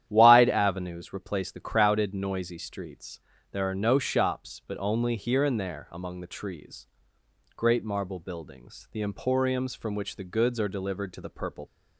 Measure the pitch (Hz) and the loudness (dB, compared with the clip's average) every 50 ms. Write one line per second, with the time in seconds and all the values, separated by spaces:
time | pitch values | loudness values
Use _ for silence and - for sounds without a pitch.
0 | _ _ 104 107 113 117 120 123 123 117 85 107 104 101 90 95 90 90 85 85 | _ _ 6 8 10 12 12 10 8 6 4 2 2 2 2 0 -4 -6 -6 -8
1 | 85 - - 95 _ - 104 98 92 - _ 92 - - - 113 104 104 107 107 | -10 -10 -10 -12 _ -4 -4 -4 -4 -4 _ -12 -12 -2 2 4 4 4 4 2
2 | 104 98 98 98 98 98 98 95 90 92 90 85 - - - - 87 80 - _ | 0 -2 -2 -4 -4 -2 -2 -4 -6 -8 -10 -12 -12 -12 -10 -10 -10 -10 -12 _
3 | - - - - _ _ _ _ _ _ - 98 95 95 95 95 104 113 131 143 | -16 -18 -18 -18 _ _ _ _ _ _ -4 -2 -2 -2 0 0 2 2 2 2
4 | - - - 120 101 92 85 - _ - - - _ - 98 - 98 104 107 117 | 0 0 2 2 2 2 0 -4 _ -16 -18 -16 _ -10 -6 -4 -2 0 0 0
5 | 120 120 120 104 - 117 123 135 143 143 127 107 95 90 82 71 71 - - 90 | 0 0 -2 -2 -2 0 0 2 2 0 0 -2 -2 -4 -6 -10 -12 -12 -10 -8
6 | 92 90 90 90 90 - - - - 101 90 76 - - - - - _ _ _ | -8 -8 -8 -8 -10 -12 -10 -8 -8 -8 -8 -8 -14 -16 -18 -20 -20 _ _ _
7 | _ _ _ _ _ _ _ _ _ _ _ - 113 117 120 120 - 110 101 101 | _ _ _ _ _ _ _ _ _ _ _ 0 2 2 2 2 0 -2 -2 -2
8 | 98 90 95 90 87 92 87 85 78 - 69 65 62 - - - - _ - 107 | -2 -4 -6 -8 -6 -8 -8 -8 -8 -12 -16 -18 -18 -20 -20 -20 -20 _ -6 -4
9 | 104 104 101 - - 131 127 131 131 127 127 127 131 131 - - - 110 104 104 | -4 -4 -4 -2 -2 0 0 2 0 0 0 -2 -4 -6 -8 -8 -6 -4 -4 -4
10 | 101 - - - 98 90 - 110 117 127 120 113 107 101 92 98 95 98 95 92 | -6 -6 -8 -10 -12 -4 0 0 0 2 0 -2 -4 -2 -2 -4 -4 -4 -4 -4
11 | 101 95 - - 85 101 _ - - 90 - - 73 _ _ _ _ _ _ | -6 -8 -8 -12 -12 -12 _ -6 -8 -6 -6 -10 -14 _ _ _ _ _ _